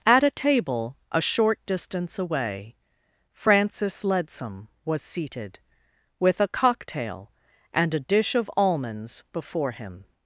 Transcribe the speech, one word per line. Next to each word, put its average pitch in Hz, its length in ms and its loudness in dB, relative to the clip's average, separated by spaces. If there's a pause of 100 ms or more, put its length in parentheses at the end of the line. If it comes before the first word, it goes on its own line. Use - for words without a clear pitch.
At 254 180 8
a 285 80 4
table 139 640 0 (140)
a 165 100 2
short 220 460 2
distance 180 500 -4
away, 117 580 -4 (560)
Francis 202 720 2
Ledsam 143 640 -4 (160)
was 156 200 -2
seated 123 560 -8 (600)
with 180 220 4
a 202 60 4
cocktail 113 840 -2 (420)
and 165 200 2
a 156 60 0
dish 208 340 2
of 233 240 0
almonds 127 760 0
before 151 400 -4
him. 98 340 -12 (200)